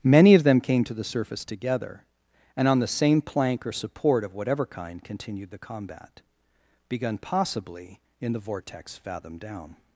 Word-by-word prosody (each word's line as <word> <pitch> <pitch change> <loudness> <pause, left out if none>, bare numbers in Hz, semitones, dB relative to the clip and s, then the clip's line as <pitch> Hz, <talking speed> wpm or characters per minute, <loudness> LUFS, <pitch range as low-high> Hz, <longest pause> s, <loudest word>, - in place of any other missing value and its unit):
Many 155 +9 +10
of 185 -5 +8
them 135 -4 +5
came 130 -2 +1
to - - -9
the 110 -1 -8
surface 105 -1 -6
together, 125 +4 -6 0.5
and 130 0 +1
on 135 -1 +4
the 120 - -1
same 150 0 +3
plank 130 -4 -2
or 115 - -5
support 115 +3 -1
of 100 -2 -10
whatever 130 +8 -3
kind 85 -4 -14
continued 100 -2 -12
the - - -15
combat, 105 -4 -15 0.7
begun 120 -3 -5
possibly 95 - -6 0.2
in 120 -1 -4
the 115 - -6
vortex 100 -3 -11
fathom 80 +1 -12
down. 90 -5 -14
115 Hz, 170 wpm, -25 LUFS, 100-130 Hz, 0.7 s, Many